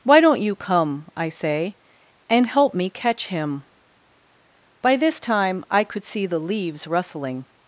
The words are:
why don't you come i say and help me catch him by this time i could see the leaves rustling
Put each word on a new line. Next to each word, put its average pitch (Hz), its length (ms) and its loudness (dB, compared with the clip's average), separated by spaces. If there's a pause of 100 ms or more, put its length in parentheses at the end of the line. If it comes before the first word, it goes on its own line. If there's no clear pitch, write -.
why 285 160 8
don't 320 220 4
you 208 140 -2
come 156 500 0 (100)
i 160 140 -4
say 156 460 -4 (520)
and 240 200 2
help 277 260 2
me 185 160 -2
catch - 380 -4
him 151 360 -6 (1160)
by 254 140 4
this 311 240 0
time 190 540 -2
i 202 100 4
could 202 220 -8
see 202 200 -4
the 170 140 -2
leaves 165 480 -6
rustling 143 580 -6 (220)